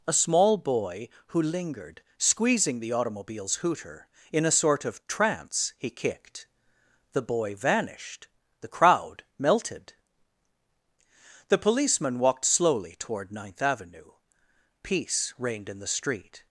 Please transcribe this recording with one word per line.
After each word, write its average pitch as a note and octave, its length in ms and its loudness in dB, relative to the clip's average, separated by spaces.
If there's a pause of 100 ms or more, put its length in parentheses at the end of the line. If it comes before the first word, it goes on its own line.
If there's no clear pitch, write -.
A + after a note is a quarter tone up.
A E3 60 0
small F#3 440 6
boy A2+ 520 -2 (180)
who E3 140 0
lingered, D#3 600 -6 (160)
squeezing G#3+ 640 2
the A2+ 120 -6
automobile's A2 640 -4
hooter, - 520 -6 (240)
in D#3 140 2
a D#3+ 120 4
sort D3 260 4
of - 240 -6
trance - 680 -2
he B2+ 120 -6
kicked. - 580 -6 (680)
The C#3 80 0
boy A2+ 340 -4
vanished. D3 720 -2 (340)
The - 60 -14
crowd C3+ 560 4 (140)
melted. D3 560 0 (1600)
The G3 80 4
policeman G3+ 600 0
walked B2+ 260 2
slowly A2+ 520 2
toward G2 340 -8
Ninth G#2 300 -10
Avenue. F#2 500 -4 (720)
Peace - 540 -4
reigned A2+ 320 -6
in G2 100 -12
the G2 140 -6
street. - 460 -6 (100)